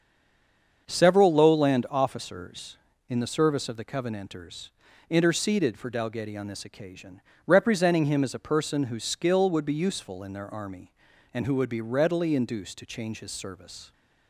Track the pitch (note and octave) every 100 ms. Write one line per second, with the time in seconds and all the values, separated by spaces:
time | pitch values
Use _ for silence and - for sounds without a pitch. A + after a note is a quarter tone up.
0 | _ _ _ _ _ _ _ _ - -
1 | E3+ F#3+ G3 D3+ D#3 D#3 C#3+ B2+ - C#3
2 | C3+ A#2+ - F#2 F2+ - - - _ _
3 | _ B2 A#2+ - D#3 C#3+ - A2+ A2 C#3
4 | B2 G#2+ F#2+ F2+ E2 - - _ _ _
5 | _ E3 E3+ D#3 - G#3 D3 G2 B2+ A#2
6 | A2+ A2+ G#2+ G#2 G2+ G2 - - G2 F#2+
7 | F#2+ - _ _ - F#3 A#3 G3 F3 E3+
8 | D3 C#3+ C3 A#2+ - D#3 - D3 B2 A2+
9 | - - E3+ F#3 F#3+ D#3+ D3 D3+ F#3+ -
10 | - F#2 G2 G2 G2+ G#2+ G2+ F2+ - _
11 | _ _ _ B2 A2+ C3 B2+ A2+ A2+ C3
12 | E3 E3+ E3 C#3+ A#2 A2+ F2 - - -
13 | A2 G#2 G2 - G2 F2+ F2 - - _
14 | _ _